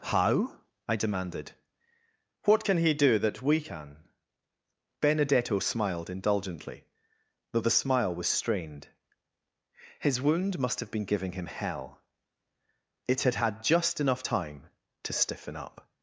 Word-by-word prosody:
"How?" -, -, +1 dB, 0.3 s
I 115 Hz, -, +1 dB
demanded. 95 Hz, -5 st, -4 dB, 0.9 s
"What 215 Hz, +1 st, +5 dB
can 195 Hz, -4 st, +2 dB
he 165 Hz, -2 st, +4 dB
do 140 Hz, -7 st, +4 dB
that 110 Hz, +4 st, -2 dB
we 150 Hz, +3 st, +3 dB
can?" 80 Hz, -, -12 dB, 0.9 s
Benedetto 140 Hz, -7 st, +3 dB
smiled 95 Hz, -5 st, -2 dB
indulgently, 95 Hz, -3 st, -3 dB, 0.7 s
though 115 Hz, -, +2 dB
the 115 Hz, -, +1 dB
smile 125 Hz, -8 st, +3 dB
was 90 Hz, 0 st, -2 dB
strained. 80 Hz, -10 st, -2 dB, 1.1 s
His 130 Hz, -4 st, +1 dB
wound 175 Hz, +7 st, +1 dB
must 125 Hz, -2 st, -1 dB
have -, -, -8 dB
been 110 Hz, -1 st, -3 dB
giving 95 Hz, -2 st, -2 dB
him 90 Hz, -1 st, -6 dB
hell; 65 Hz, -4 st, -7 dB, 1.1 s
it 130 Hz, +2 st, +2 dB
had 125 Hz, -3 st, +2 dB
had 110 Hz, -2 st, -1 dB
just 170 Hz, +5 st, +3 dB
enough 130 Hz, -3 st, +1 dB
time 75 Hz, -, -4 dB, 0.4 s
to -, -, -4 dB
stiffen -, -, -1 dB
up. -, -, -12 dB
115 Hz, 130 wpm, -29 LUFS, 95-145 Hz, 1.1 s, What